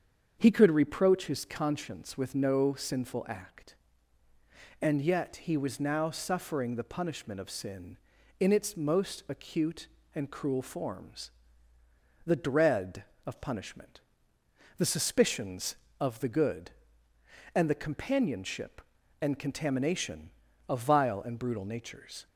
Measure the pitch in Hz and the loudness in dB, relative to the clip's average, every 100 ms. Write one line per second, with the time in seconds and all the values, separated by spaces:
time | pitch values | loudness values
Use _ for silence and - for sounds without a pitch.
0 | _ _ _ _ 233 208 208 151 143 - | _ _ _ _ 6 10 8 8 2 4
1 | 190 185 - 143 - - 151 147 - 95 | 4 4 2 -6 -6 -4 -2 -2 -6 -12
2 | - - 127 139 135 135 139 135 - 135 | -10 -6 -2 0 2 4 2 0 -4 -4
3 | 123 123 - 101 - - - - _ _ | -4 -6 -6 -10 -12 -20 -20 -20 _ _
4 | _ _ _ - _ - - - 160 147 | _ _ _ -20 _ -20 -20 -2 2 2
5 | 147 180 - - - 156 139 117 143 151 | 2 0 -2 -10 -2 0 0 -2 0 0
6 | 160 - - 180 - 151 120 117 - - | 0 -4 -4 -4 -2 -2 -2 -4 -6 -6
7 | 175 - - 98 95 - 110 92 90 - | -6 -6 -10 -10 -8 -8 -10 -10 -14 -18
8 | _ _ _ _ 185 208 - - 147 180 | _ _ _ _ 4 4 0 -4 0 2
9 | 196 - - 170 - 175 156 - - _ | 0 -8 -10 -12 -4 -2 -2 -4 -18 _
10 | _ 160 139 - 147 131 127 170 156 92 | _ -8 -8 -4 -2 -2 -4 -6 -6 -8
11 | 87 - - _ _ - _ _ _ _ | -12 -16 -16 _ _ -20 _ _ _ _
12 | _ _ - 156 139 139 160 110 92 - | _ _ -2 0 2 4 4 4 -2 -10
13 | - _ - - - 110 - - - - | -18 _ -12 -8 -6 -6 -6 -16 -20 -20
14 | _ _ _ _ _ _ - - 180 165 | _ _ _ _ _ _ -20 -4 -2 0
15 | - - 233 - 101 90 - - _ _ | 0 4 4 2 -8 -8 -8 -10 _ _
16 | 135 113 131 151 139 85 87 - _ _ | -4 -2 -2 2 2 0 -12 -20 _ _
17 | _ _ _ - - 190 160 147 - 143 | _ _ _ -20 -2 0 2 0 -2 -6
18 | - 269 208 101 95 - - - _ _ | -2 2 2 -2 -6 -8 -10 -12 _ _
19 | _ _ 147 135 147 - 156 131 143 185 | _ _ -2 -2 -4 -4 -2 0 0 0
20 | - 78 78 - _ _ - 127 120 147 | -4 -8 -14 -20 _ _ -6 -4 4 6
21 | 131 101 120 117 123 110 98 117 - - | 6 0 -6 -4 -4 -4 -6 -8 -10 -16
22 | - - - | -16 -18 -18